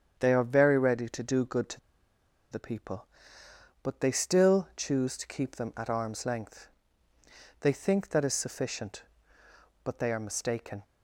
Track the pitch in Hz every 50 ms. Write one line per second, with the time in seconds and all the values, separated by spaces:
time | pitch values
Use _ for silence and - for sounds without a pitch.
0 | _ _ _ _ - 127 127 127 123 120 127 139 143 147 143 135 131 127 123 117
1 | 120 113 - - 117 - 135 131 123 - - 123 120 - - - _ _ _ _
2 | _ _ _ _ _ _ _ _ _ _ - 110 - - 120 107 _ - 95 92
3 | - _ _ _ - - - - - - - - - _ _ _ _ 131 - _
4 | - 135 123 - - - 180 185 185 190 190 196 185 - _ - - - 143 135
5 | 127 127 - - - - - - 135 - - - 120 113 - 110 113 120 113 113
6 | 113 110 107 - - 123 120 113 107 - - - - _ _ _ _ _ _ _
7 | _ _ _ _ _ _ - - - - _ _ - 147 135 - - - 196 202
8 | 190 - - 156 143 135 - - - 131 - - 135 120 - - 113 101 - -
9 | - _ _ _ _ _ _ _ _ - - - _ _ _ _ _ 127 - -
10 | 127 120 113 110 110 101 - - - 123 117 117 _ - - 101 98 _ _ _